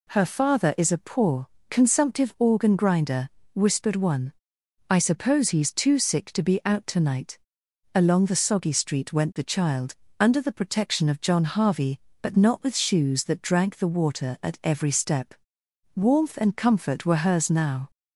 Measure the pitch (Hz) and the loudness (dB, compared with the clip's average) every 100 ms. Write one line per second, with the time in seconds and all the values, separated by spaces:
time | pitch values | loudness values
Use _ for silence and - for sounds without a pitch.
0 | _ 208 180 - 277 277 160 160 170 170 | _ 0 0 0 0 2 2 0 -2 -2
1 | - - 196 131 135 - _ - 247 - | -4 -2 0 0 -6 -18 _ 2 2 4
2 | 285 247 262 - 233 226 220 185 202 170 | 0 0 -4 0 2 2 2 2 2 2
3 | 147 131 131 - - 196 202 - 220 196 | 0 -2 -6 -12 -10 0 0 0 -2 -2
4 | 185 135 131 _ _ _ _ _ _ 185 | -2 -2 -4 _ _ _ _ _ _ 0
5 | - 170 247 294 247 160 147 - 277 277 | 2 -2 0 0 2 0 -2 -2 0 0
6 | - 151 - - 175 190 202 208 - 180 | 0 -4 -4 -2 0 0 0 -2 -2 0
7 | 151 131 151 - _ _ _ _ _ 190 | 0 -2 -8 -18 _ _ _ _ _ 2
8 | 175 180 196 185 - 202 160 139 - 139 | 4 4 2 0 0 -2 -2 -4 -2 -4
9 | 131 151 156 170 139 196 170 131 127 - | -2 -2 -2 -4 -6 -2 0 0 -4 -10
10 | - _ 214 269 277 - 196 214 202 - | -20 _ 2 2 -2 -6 -4 -4 -4 -2
11 | 151 143 - 175 156 208 214 151 135 139 | 0 0 0 0 0 0 0 0 -4 -4
12 | - _ 165 196 208 247 269 - - 180 | -14 _ -2 2 2 2 -4 -4 0 0
13 | 139 135 - 156 - 180 196 - 180 175 | 2 -2 -2 -4 0 0 0 -2 -2 0
14 | 156 - 131 127 170 - 165 151 151 139 | -2 -2 -6 -6 -8 -4 -4 -2 -2 -2
15 | - 143 127 - _ _ _ _ _ - | -2 -4 -4 -18 _ _ _ _ _ -2
16 | 208 294 311 - 214 - 240 208 - 135 | 2 2 0 0 -2 0 0 0 0 -4
17 | 170 165 180 175 - 160 156 131 135 _ | 0 0 2 0 0 0 0 -4 -8 _
18 | _ | _